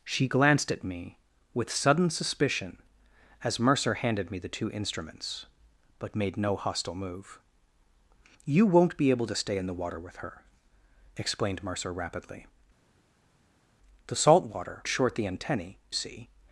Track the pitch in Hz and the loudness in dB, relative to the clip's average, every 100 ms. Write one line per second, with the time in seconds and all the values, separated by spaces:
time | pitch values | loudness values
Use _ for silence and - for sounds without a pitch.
0 | - - 127 127 143 143 - 90 95 87 | -6 -2 2 4 6 4 2 -4 -4 -8
1 | 90 - _ _ _ 120 113 - 139 151 | -12 -16 _ _ _ -4 -4 2 4 4
2 | 175 - - - 135 - 92 - _ _ | 4 0 -4 0 0 0 -6 -14 _ _
3 | _ _ _ _ 120 110 120 139 123 104 | _ _ _ _ -4 2 4 4 2 0
4 | 120 104 87 95 90 - 110 107 101 - | 0 -2 -4 -8 -8 -6 -4 -4 -6 -6
5 | 80 - - - - _ _ _ _ _ | -10 -12 -10 -10 -14 _ _ _ _ _
6 | 110 107 101 98 104 98 107 - - 90 | -8 -2 -2 0 -2 0 -2 -4 -6 -8
7 | 95 90 - - _ _ _ _ _ _ | -8 -10 -14 -20 _ _ _ _ _ _
8 | _ _ _ _ - 147 220 175 175 - | _ _ _ _ 0 4 8 8 6 4
9 | 139 123 110 101 - 98 92 87 87 82 | 2 2 0 -2 -2 -2 -4 -4 -6 -8
10 | 90 - 87 - _ _ _ _ _ _ | -12 -12 -12 -14 _ _ _ _ _ _
11 | - - - - 110 92 92 87 95 90 | -16 -8 -6 -2 -2 -2 -6 -6 -6 -6
12 | 85 90 - - - _ _ _ _ _ | -6 -8 -10 -18 -18 _ _ _ _ _
13 | _ _ _ _ _ _ _ _ - _ | _ _ _ _ _ _ _ _ -20 _
14 | - 117 - 175 117 101 90 87 - - | -8 4 6 6 4 -8 -8 -8 -4 0
15 | 123 - 101 92 - 123 87 - _ - | 0 0 -4 -4 -4 -4 -4 -16 _ -8
16 | - - 117 _ _ | -8 -12 -18 _ _